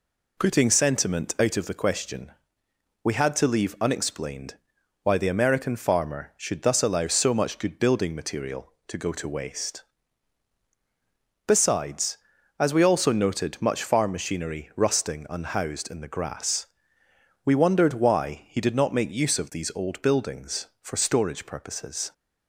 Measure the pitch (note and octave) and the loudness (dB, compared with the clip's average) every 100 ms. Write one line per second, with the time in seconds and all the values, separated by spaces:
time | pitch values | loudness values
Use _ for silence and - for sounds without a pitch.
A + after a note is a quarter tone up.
0 | _ _ _ _ F#3+ D#3+ A#2+ - C#3+ C3 | _ _ _ _ 2 4 4 4 2 2
1 | F#2 F2 - - A2+ G2+ F#2 - G#2 F2 | 0 -2 -4 0 0 0 -4 0 0 0
2 | - B1+ - _ _ _ _ _ _ _ | -6 -10 -12 _ _ _ _ _ _ _
3 | A#2 A2+ D3 D3 C#3 A#2 G2+ - A#2+ C3+ | -2 2 2 4 2 4 0 0 0 0
4 | - - D2+ C#2 C2+ - _ _ _ _ | -4 -4 -8 -8 -12 -18 _ _ _ _
5 | G2+ F#2+ F#2 F#2+ B2 C3 C3+ A#2+ - F2+ | 0 2 2 2 2 2 -2 -2 2 2
6 | D#2 C#2+ C#2+ _ - F2+ - B2+ A#2 F2 | 0 -8 -12 _ -8 0 0 2 0 0
7 | E2 - C3 A2+ E2 - G2+ - B2 B2+ | 0 2 2 2 0 -2 -6 0 2 2
8 | F2+ D#2 - D2+ C2+ C2 - _ - E2+ | 0 -4 -8 -8 -6 -8 -12 _ -12 -6
9 | F2 D#2+ D2+ D2 C#2 - - - _ _ | -6 -6 -6 -6 -6 -8 -10 -10 _ _
10 | _ _ _ _ _ _ _ _ _ _ | _ _ _ _ _ _ _ _ _ _
11 | _ _ _ _ - G#3 - G2+ D2 C#2+ | _ _ _ _ 2 4 4 0 -4 -4
12 | - - _ _ _ _ C#3+ D#3 F3+ F3 | -6 -6 _ _ _ _ 2 6 6 6
13 | C#3+ A2 G2 - F2 - A2+ - - A#2 | 2 2 2 0 -6 -2 -2 -2 2 2
14 | G#2 F2+ - F#2 D#2+ D#2 D2+ - G#2+ - | 2 -2 -4 -4 -4 -8 -10 0 2 2
15 | - D2+ D2+ F2 D#2+ G#2 E2 D2 - E2+ | -2 -8 -8 -8 -4 -2 -2 -6 -10 -10
16 | D2+ - E2+ - - - - _ _ _ | -8 -6 -6 -6 -4 -4 -8 _ _ _
17 | _ _ _ _ - C3+ E3+ F#3 E3 A#2+ | _ _ _ _ 2 4 4 6 4 4
18 | A#2+ F#2+ C#2+ D2 _ - A#2+ A#2+ C#3 B2 | 4 4 0 -8 _ -2 0 2 0 0
19 | F#2 G#2 D3 - D2+ E2 D#2+ F#2+ F#2+ - | -2 -2 -2 -2 -4 -6 -8 -6 -6 -2
20 | C#3 C#3 E2 C2 C2+ - - _ - - | 0 0 -2 -10 -10 -10 -10 _ -8 -4
21 | - C3 G2 C#2+ - D2 - - - C#2+ | 2 2 2 -4 -10 -12 -10 -12 -10 -8
22 | - _ _ _ | -10 _ _ _